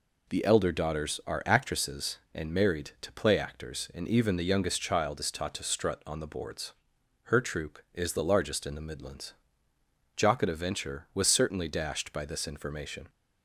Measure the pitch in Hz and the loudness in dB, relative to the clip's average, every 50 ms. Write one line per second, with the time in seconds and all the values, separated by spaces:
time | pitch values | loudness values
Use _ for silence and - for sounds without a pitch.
0 | _ _ _ _ _ _ 92 92 - 98 110 110 92 90 82 92 85 80 80 78 | _ _ _ _ _ _ -2 0 6 6 6 8 6 4 2 2 0 0 0 -2
1 | 76 71 - - _ - 85 78 - - 104 127 - - 87 - - - 69 69 | -2 -4 -6 -8 _ -4 -4 -4 2 4 4 4 4 0 -4 -4 -2 -4 -6 -6
2 | - - - - _ _ _ - - 80 85 92 104 101 82 76 73 - - _ | -6 -6 -8 -8 _ _ _ -8 -6 -2 2 4 4 4 2 0 -6 -10 -12 _
3 | - - - - - 110 98 78 71 - - - - 62 67 - - - - 80 | -16 -14 -12 0 4 4 4 4 2 -4 -8 -12 -12 -8 -8 -8 -8 -8 -8 -8
4 | 87 - 107 120 113 107 92 87 87 90 95 98 90 87 - - - - 95 85 | -2 2 4 4 4 4 0 0 2 2 2 2 2 0 -2 -2 -2 0 2 2
5 | 78 73 73 71 78 - - - 76 76 - - 76 - - - - 80 - - | 2 0 -4 -4 -6 -6 -4 -4 -6 -6 -6 -6 -4 -4 -4 -2 -2 -4 -4 -4
6 | - - 76 78 78 76 - 71 - - - - - - - _ _ _ _ _ | -8 -8 -6 -6 -6 -6 -6 -8 -8 -8 -8 -10 -12 -12 -12 _ _ _ _ _
7 | _ _ _ _ _ - 113 123 127 - - 85 78 76 _ - _ _ - 87 | _ _ _ _ _ 2 2 4 4 2 -4 -4 -4 -6 _ -16 _ _ -6 -4
8 | 87 82 - - 73 85 98 101 80 - 71 - - 76 71 76 78 78 78 67 | -4 -2 0 0 4 6 4 4 4 2 -4 -6 -4 -6 -6 -6 -8 -8 -10 -10
9 | 65 67 67 67 - - - _ _ _ _ _ _ _ _ _ _ _ _ _ | -10 -12 -12 -12 -14 -14 -16 _ _ _ _ _ _ _ _ _ _ _ _ _
10 | _ _ _ - - 104 110 - - 92 82 78 87 90 101 - - 71 69 73 | _ _ _ 2 4 4 4 4 0 -2 0 -2 -2 -2 -2 -2 -4 -6 -8 -10
11 | - _ _ 95 98 - - - 127 - 95 95 85 78 - 85 78 76 69 - | -12 _ _ 2 4 4 6 4 4 2 2 -2 -4 -2 -2 -4 -4 -2 -4 -6
12 | - - - 76 73 76 78 - - 80 76 - - 71 73 76 71 - - - | -8 -6 -6 -6 -6 -6 -6 -6 -6 -8 -8 -8 -8 -8 -6 -6 -8 -8 -10 -12
13 | 71 - _ _ _ _ _ _ | -12 -16 _ _ _ _ _ _